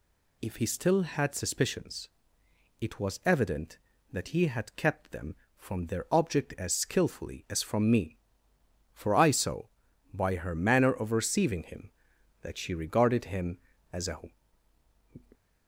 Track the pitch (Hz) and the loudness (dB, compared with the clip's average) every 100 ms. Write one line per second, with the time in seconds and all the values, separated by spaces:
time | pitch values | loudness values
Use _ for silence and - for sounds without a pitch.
0 | _ _ _ _ 113 - 117 - 175 190 | _ _ _ _ -8 -2 -2 2 2 2
1 | 170 - 143 - - - 131 - - - | 0 -2 -2 -2 -6 0 0 -2 -10 -14
2 | - _ _ _ _ _ _ _ 110 - | -14 _ _ _ _ _ _ _ -8 -4
3 | 101 - 175 165 107 73 80 - _ _ | -6 -2 0 2 2 -2 -6 -14 _ _
4 | _ 95 - 170 170 117 - - 156 - | _ -8 -2 0 0 0 -8 0 0 0
5 | _ 57 71 - _ _ - 95 85 90 | _ -10 -10 -12 _ _ -6 -6 -4 -6
6 | - 160 160 147 - - 92 - - - | 2 2 4 0 -2 -8 -4 -2 0 0
7 | 170 - - 67 _ - - 107 107 117 | 0 -2 -12 -12 _ -6 -2 2 4 4
8 | 80 _ _ _ _ _ _ _ _ - | 2 _ _ _ _ _ _ _ _ -6
9 | 104 104 160 - - 53 - _ _ _ | 2 6 6 4 -2 -4 -12 _ _ _
10 | _ - 95 90 87 82 101 127 131 127 | _ -2 0 0 -4 0 4 6 4 2
11 | 110 113 - - 170 90 - - - _ | 0 0 0 0 0 -2 -6 -16 -16 _
12 | _ _ _ _ - - - 85 80 113 | _ _ _ _ -12 -10 -6 -4 0 4
13 | 120 120 87 95 87 87 _ _ _ 90 | 4 2 -2 -4 -4 -6 _ _ _ -8
14 | 92 78 90 _ _ _ _ _ _ _ | -6 -8 -14 _ _ _ _ _ _ _
15 | _ - _ _ _ _ | _ -20 _ _ _ _